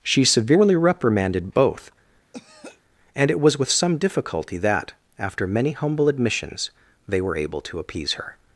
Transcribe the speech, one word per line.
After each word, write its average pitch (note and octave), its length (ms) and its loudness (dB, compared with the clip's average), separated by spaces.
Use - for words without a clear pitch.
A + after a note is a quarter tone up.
She - 220 2
severely E3 500 4
reprimanded G2+ 760 0
both; - 380 0
and C#3 140 2
it D#3+ 120 0
was D3 180 4
with C3+ 100 0
some F3 280 0
difficulty C3 640 -4
that, G#2 340 -2
after G2 260 -4
many A2+ 260 0
humble D3+ 360 0
admissions, - 640 -2
they F#2+ 140 0
were F#2 160 -4
able D#2 260 -4
to - 180 -10
appease - 320 -8
her. - 240 -10